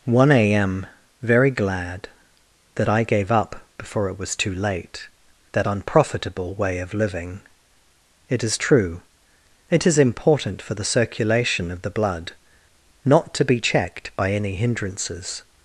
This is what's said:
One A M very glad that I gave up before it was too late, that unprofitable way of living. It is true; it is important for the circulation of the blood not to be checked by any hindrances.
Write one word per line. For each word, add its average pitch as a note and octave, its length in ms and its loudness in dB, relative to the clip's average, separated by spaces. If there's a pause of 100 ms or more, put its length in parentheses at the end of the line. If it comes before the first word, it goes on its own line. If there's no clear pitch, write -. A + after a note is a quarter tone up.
One B2+ 260 6
A G#2+ 220 6
M F#2+ 340 0 (340)
very A#2+ 300 4
glad F#2 580 -4 (640)
that G#2+ 160 0
I A2 160 2
gave G2+ 260 0
up G#2+ 460 0
before - 320 -4
it F#2 100 -6
was F#2 160 -8
too G2 200 -4
late, F#2+ 560 -6 (420)
that G#2 160 0
unprofitable G2+ 880 0
way F#2+ 240 -2
of F2+ 160 -8
living. F#2+ 460 -4 (880)
It B2 160 -2
is A2+ 120 -2
true; F2+ 460 2 (680)
it F3 180 2
is D3+ 100 4
important B2+ 640 2
for G#2+ 140 -8
the G#2 80 -8
circulation A2 880 0
of F2+ 100 -12
the G2+ 80 -6
blood F#2+ 440 -4 (720)
not C#3+ 300 4
to D3+ 100 0
be B2 160 2
checked - 600 -2
by G2 160 0
any G#2 220 -2
hindrances. F#2+ 880 -4 (200)